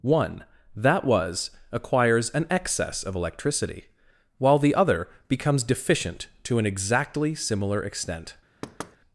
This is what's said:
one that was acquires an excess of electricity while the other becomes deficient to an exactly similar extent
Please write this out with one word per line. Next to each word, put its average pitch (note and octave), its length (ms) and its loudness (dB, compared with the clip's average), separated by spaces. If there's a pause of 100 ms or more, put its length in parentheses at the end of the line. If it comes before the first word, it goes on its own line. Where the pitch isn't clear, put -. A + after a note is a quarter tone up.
one A#2 440 0 (300)
that C3 300 2
was F2+ 460 0 (200)
acquires A#2 600 2
an D3+ 180 -2
excess F3+ 540 -2
of F#2+ 120 -6
electricity - 720 -4 (540)
while C3+ 180 6
the C#3+ 180 4
other A#2 320 2 (200)
becomes C3+ 360 0
deficient - 640 -2 (160)
to A#2+ 140 0
an A2 80 2
exactly A#2+ 680 -2
similar G2+ 480 -2
extent E2 520 -10 (800)